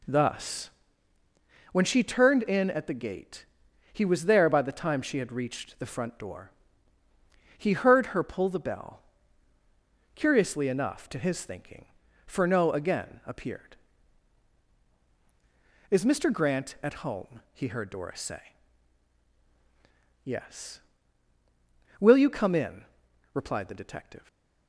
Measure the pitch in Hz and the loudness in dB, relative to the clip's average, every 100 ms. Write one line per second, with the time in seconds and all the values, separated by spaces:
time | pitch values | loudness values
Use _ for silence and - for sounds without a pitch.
0 | - 143 143 - - - - _ _ _ | 2 2 2 0 -10 -10 -12 _ _ _
1 | _ _ _ _ _ _ - 185 185 254 | _ _ _ _ _ _ -4 0 2 0
2 | - - 254 277 220 196 190 156 151 131 | 0 4 4 4 2 0 0 -2 -6 -6
3 | 113 92 - - - _ _ _ _ - | -6 -8 -14 -20 -20 _ _ _ _ -2
4 | 202 175 165 214 160 147 135 - 170 143 | 0 2 6 6 6 4 2 -4 -4 -2
5 | - 143 120 117 120 - - - 120 - | -4 -6 -6 -6 -8 -10 -16 -12 -10 -6
6 | 117 - 101 87 98 _ _ _ _ _ | -8 -8 -12 -12 -16 _ _ _ _ _
7 | _ _ _ _ _ - 214 190 254 262 | _ _ _ _ _ -6 -2 2 6 6
8 | - 185 - - 190 180 131 98 - - | 4 -4 -4 -2 -2 -2 -6 -8 -12 -18
9 | _ _ _ _ _ _ _ _ _ _ | _ _ _ _ _ _ _ _ _ _
10 | _ - 311 262 180 151 139 131 127 - | _ -2 4 4 2 -2 -2 -2 -4 -6
11 | - - 180 170 - 90 - - - _ | -12 -4 -4 -4 -10 -14 -16 -20 -20 _
12 | _ _ - - 175 185 165 147 156 147 | _ _ -8 -2 2 4 2 0 -2 -4
13 | - - - - 127 - - - _ _ | -4 -14 -16 -10 -10 -10 -14 -20 _ _
14 | _ _ _ _ _ _ _ _ _ _ | _ _ _ _ _ _ _ _ _ _
15 | _ _ _ _ _ _ _ _ _ 190 | _ _ _ _ _ _ _ _ _ 2
16 | 214 302 330 202 147 135 135 - 147 - | 4 2 2 2 0 0 -4 -8 -10 -8
17 | 147 101 - 117 _ - 131 117 98 98 | -8 -8 -12 -20 _ -8 -6 -6 -8 -10
18 | 87 - - - - _ _ _ _ _ | -10 -10 -12 -12 -16 _ _ _ _ _
19 | _ _ _ _ _ _ _ _ _ _ | _ _ _ _ _ _ _ _ _ _
20 | _ _ - 117 - - - - _ _ | _ _ -8 -8 -8 -16 -16 -18 _ _
21 | _ _ _ _ _ _ _ _ _ - | _ _ _ _ _ _ _ _ _ 4
22 | 208 269 277 - 202 170 104 82 - _ | 8 8 6 2 0 0 -4 -10 -20 _
23 | _ _ _ 139 - 113 95 104 98 - | _ _ _ -10 -6 -8 -8 -14 -14 -14
24 | - - _ _ _ _ | -16 -20 _ _ _ _